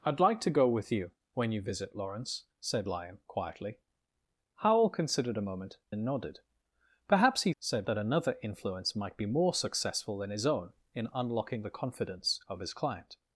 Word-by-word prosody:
"I'd 150 -2 +1
like 215 +5 +6
to 190 - +2
go 150 -6 +7
with 115 -3 0
you, 95 -6 -1 0.2
when 120 -3 0
you 110 -2 -2
visit 95 0 -5
Lawrence," 100 +4 -5
said 100 - -1
Lyon, 90 +1 -5
quietly. - - -6 0.8
Howell 220 0 +6
considered 140 -9 0
a 100 -2 -2
moment, 95 +1 -9
then 105 +1 -4
nodded. 135 0 -3 0.7
Perhaps 255 +6 +7
he 185 -5 +3
said - - -2
that 115 -2 +1
another 140 +11 +1
influence 95 -3 -3
might 100 -3 -6
be 105 - -2
more 170 - +3
successful 105 -2 0
than 100 0 -5
his 105 +6 -2
own 90 -13 +1 0.2
in 115 -1 -4
unlocking 120 -2 -2
the 105 - -8
confidence 125 -8 -1
of - - -8
his - - -6
client. - - -5
115 Hz, 175 wpm, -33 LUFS, 100-145 Hz, 0.8 s, go